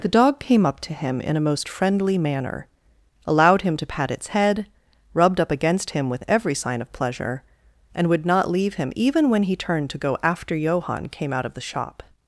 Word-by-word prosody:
The - - 0
dog 255 +7 +5
came 235 -7 +4
up 140 - -1
to - - -7
him 130 -5 -4
in 150 +4 -1
a - - 0
most 150 -1 -1
friendly 195 0 +1
manner, 140 -6 -3 0.6
allowed 165 +5 +6
him 175 -5 -1
to 155 - -6
pat 140 -3 -4
its - - -6
head, 205 0 +1 0.5
rubbed 180 +2 +4
up 165 -2 +1
against 165 +6 0
him 140 -4 -2
with 125 +1 -5
every 210 -9 +2
sign 125 -3 -3
of 120 - -11
pleasure, 130 0 -5 0.5
and 175 0 +1
would 170 -1 +1
not 180 +2 +3
leave 195 +3 0
him 130 - -4
even 280 +4 +3
when 215 -3 +3
he 190 -1 -1
turned 160 -7 -2
to - - -7
go 135 -3 -2
after 170 +1 -1
Johann 165 +3 -2
came 145 -4 -6
out 130 -1 -2
of 120 - -7
the - - -13
shop. 125 - -7
165 Hz, 215 wpm, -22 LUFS, 140-195 Hz, 0.6 s, allowed